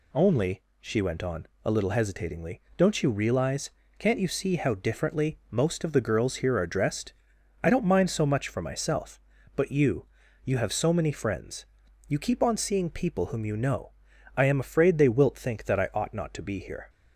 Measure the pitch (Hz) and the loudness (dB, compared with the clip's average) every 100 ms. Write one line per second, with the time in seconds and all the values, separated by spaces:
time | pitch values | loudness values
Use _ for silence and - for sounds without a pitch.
0 | _ 131 196 143 92 98 _ _ - 110 | _ 2 4 4 0 -4 _ _ -4 -2
1 | 92 85 90 80 - _ - 110 98 113 | 0 -2 -6 -8 -12 _ 0 0 2 0
2 | 107 90 82 85 82 - _ - 185 - | -2 -4 -8 -8 -10 -12 _ 2 2 4
3 | 143 101 107 127 131 139 - _ _ _ | 0 2 0 2 0 -2 -8 _ _ _
4 | 202 240 185 - 190 180 139 101 113 113 | -2 0 -2 -2 -4 -2 -2 -2 -4 -2
5 | 151 151 151 - _ 107 156 - 170 143 | -4 -2 -4 -4 _ 0 0 -2 0 0
6 | 113 110 127 - 131 117 87 92 127 - | 2 0 0 0 0 0 0 0 0 -2
7 | - _ _ _ _ _ 160 254 185 190 | -14 _ _ _ _ _ 2 2 4 4
8 | 185 - 147 139 - 104 78 - - 147 | 4 2 2 2 -2 -8 -8 -6 -2 -4
9 | - - _ _ - - 139 139 139 78 | -6 -20 _ _ -10 -4 -2 2 2 2
10 | - _ _ _ - 131 107 - 160 175 | -8 _ _ _ -4 -2 0 0 2 2
11 | 156 - 117 82 52 - - _ _ _ | 0 -2 -4 -4 -8 -16 -18 _ _ _
12 | - 147 - 247 247 220 - 196 175 - | -6 -4 -2 0 0 0 -2 -2 -2 -4
13 | 175 - 90 117 107 107 131 120 - _ | -4 -2 -4 -4 -4 -2 0 -2 -6 _
14 | _ - - - 135 139 - - 175 160 | _ -20 -8 0 2 0 0 4 4 6
15 | 139 117 139 - 131 110 - 98 95 107 | 4 6 2 2 -8 -8 -2 0 0 -2
16 | 101 104 76 - 82 98 - - - _ | -4 -6 -8 -10 -6 -8 -8 -12 -14 _
17 | _ | _